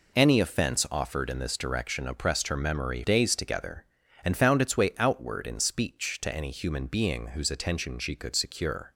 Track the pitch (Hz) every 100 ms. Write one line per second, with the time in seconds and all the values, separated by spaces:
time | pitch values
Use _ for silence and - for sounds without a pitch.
0 | _ 123 143 127 90 - 76 62 - 76
1 | 67 69 65 65 62 - 65 64 - -
2 | 64 64 87 76 - 71 73 76 64 62
3 | 92 110 120 - - - - - _ _
4 | _ - 87 90 127 139 131 - 120 -
5 | 123 - 123 - - 58 - - 113 _
6 | - - - 78 71 - 87 73 65 107
7 | 107 64 57 67 71 80 - 85 - 62
8 | - 71 - - - - 80 50 -